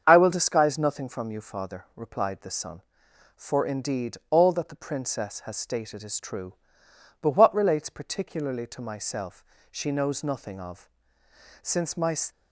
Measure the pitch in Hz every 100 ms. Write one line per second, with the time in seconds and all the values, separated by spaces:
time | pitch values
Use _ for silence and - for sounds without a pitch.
0 | - 175 180 175 - 170 151 139 151 -
1 | 131 - 113 110 - 101 95 95 - -
2 | 113 - 98 95 95 - 90 85 _ _
3 | _ _ _ _ - 143 131 135 135 131
4 | 120 - _ 160 180 175 156 - - 143
5 | 123 - 104 - - 107 - 120 107 104
6 | 107 - - 107 92 - _ _ _ -
7 | - _ 151 139 220 202 202 151 - -
8 | - - 190 165 143 123 120 - 117 104
9 | - 113 95 - _ _ _ - 151 143
10 | 143 131 147 135 - 95 90 87 - _
11 | _ _ _ _ - - - 175 165 -
12 | 165 156 - _ _